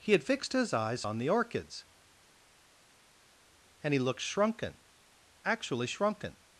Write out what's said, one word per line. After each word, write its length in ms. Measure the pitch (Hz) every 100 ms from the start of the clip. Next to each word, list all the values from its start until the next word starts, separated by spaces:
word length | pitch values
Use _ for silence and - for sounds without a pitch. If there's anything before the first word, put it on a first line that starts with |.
He 120 | -
had 100 | 196
fixed 320 | - 269 -
his 200 | 262 226
eyes 320 | 117 110 120
on 140 | 104 110
the 140 | 131
orchids, 560 | 220 226 104 82 - - - - - - - - - - - - - - - - - - - - -
and 100 | 147
he 60 | 139
looked 220 | 127 127
shrunken, 600 | - - 214 226 110 - - - - - - -
actually 400 | - 220 - 120
shrunken. 520 | 123 - 208 202 104 - _